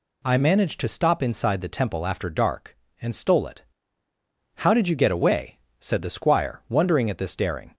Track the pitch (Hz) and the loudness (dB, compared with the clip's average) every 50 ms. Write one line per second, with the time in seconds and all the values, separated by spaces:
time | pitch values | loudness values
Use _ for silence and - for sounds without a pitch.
0 | _ _ _ _ _ 131 127 131 139 151 185 208 202 156 - - - 113 - - | _ _ _ _ _ 0 2 4 4 4 4 4 2 0 -2 -4 -4 -4 -2 0
1 | - 165 175 - 139 120 113 - - 110 98 95 87 85 - - 131 113 - 80 | 2 0 2 0 -2 -2 -2 0 0 0 0 -2 -4 -8 -4 -4 -4 -2 -2 -4
2 | 82 92 87 - - 87 80 117 117 95 65 - _ - _ _ _ _ _ _ | -4 -4 -4 -4 -6 -4 -2 0 0 0 -2 -6 _ -20 _ _ _ _ _ _
3 | 120 117 113 - - - 185 139 82 65 - - _ _ _ _ _ _ _ _ | -6 -4 -4 -2 2 2 2 2 2 -4 -12 -18 _ _ _ _ _ _ _ _
4 | _ _ _ _ _ _ _ _ _ _ _ - - 165 220 240 202 175 165 123 | _ _ _ _ _ _ _ _ _ _ _ 0 2 2 4 4 2 0 0 2
5 | 135 107 90 85 117 180 - 76 - - _ _ _ _ _ _ - - 117 95 | 2 2 2 2 2 0 0 0 -4 -10 _ _ _ _ _ _ -4 -2 -2 -2
6 | 85 87 - - - 147 147 101 76 64 60 - _ _ 110 139 180 180 170 139 | -2 -4 -6 -2 0 2 2 2 0 -4 -8 -14 _ _ 0 0 2 2 2 2
7 | 117 107 92 - 95 90 - - 104 87 76 64 50 50 - | 0 0 -2 -4 -4 -4 -2 -2 -2 -2 -2 -6 -10 -16 -20